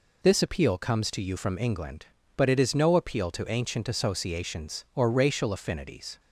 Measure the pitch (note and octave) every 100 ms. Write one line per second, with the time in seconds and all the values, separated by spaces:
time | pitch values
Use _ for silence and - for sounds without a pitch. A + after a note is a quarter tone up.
0 | _ _ F#3 G3+ F3+ - C#3+ F2+ - A2+
1 | G#2+ - F#2 F#2 G2+ F#2 A#2+ F2+ D2+ D#2
2 | - _ _ - C3 C3 B2+ C#3 D#3+ F3
3 | - A2+ F2 - G2+ A#2 A2+ A#2+ A2 A2
4 | G#2+ F#2 F#2+ E2+ F2+ F2 D#2 - - -
5 | A#2+ B2+ C#3+ - B2 F#2+ - D#2+ C#2 B1+
6 | - - _